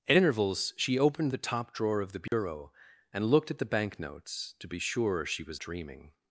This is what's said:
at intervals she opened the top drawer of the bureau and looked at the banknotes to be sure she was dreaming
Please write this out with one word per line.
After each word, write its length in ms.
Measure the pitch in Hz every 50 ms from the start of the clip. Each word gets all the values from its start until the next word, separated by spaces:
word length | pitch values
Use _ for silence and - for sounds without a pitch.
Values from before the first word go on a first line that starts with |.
| _
at 100 | - 147
intervals 560 | 180 190 160 117 107 104 98 92 - - - -
she 200 | - - - 127
opened 360 | 127 139 151 147 - 160 139
the 140 | 123 - -
top 300 | - 127 117 120 - -
drawer 260 | - 110 107 107 104
of 120 | 101 95
the 80 | 98 95
bureau 520 | - - 117 113 101 87 78 76 73 71 _ - - - - _ _ _
and 140 | - 98 107
looked 240 | 110 131 151 143 -
at 80 | 151 -
the 80 | 135
banknotes 880 | 107 - 107 107 101 - - 82 71 71 - _ - - - - - - _
to 80 | - 87
be 100 | 90 87
sure 480 | - - - 123 117 104 95 85 76
she 160 | - - -
was 180 | 80 78 78 -
dreaming 540 | - 82 85 87 82 71 67 67 71 73 _ _ _ _